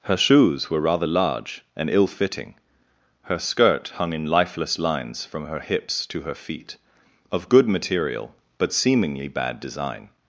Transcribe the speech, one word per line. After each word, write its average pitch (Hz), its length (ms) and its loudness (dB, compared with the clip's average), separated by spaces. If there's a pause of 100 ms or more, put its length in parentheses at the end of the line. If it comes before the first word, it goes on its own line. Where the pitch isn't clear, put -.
Her 95 120 2
shoes 101 540 4
were 80 100 0
rather 82 240 0
large, 80 580 -2 (120)
and 80 120 -4
ill 95 200 4
fitting; - 480 -6 (680)
her 90 140 -2
skirt 95 580 2
hung 85 180 -2
in 78 120 -6
lifeless 82 540 0
lines 73 460 -4
from 76 200 -10
her 76 140 -8
hips - 480 -4
to 80 140 -6
her 76 140 -8
feet, - 420 -12 (540)
of - 180 -4
good 123 180 8
material 80 680 -2 (240)
but 87 160 0
seemingly 78 560 0
bad 64 320 -6
design. 62 480 -8 (200)